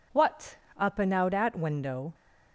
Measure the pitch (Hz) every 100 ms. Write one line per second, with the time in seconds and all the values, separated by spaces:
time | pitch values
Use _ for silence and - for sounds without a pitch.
0 | _ 269 311 - - - - - 202 -
1 | 190 190 185 196 226 190 160 147 135 127
2 | 147 - _ _ _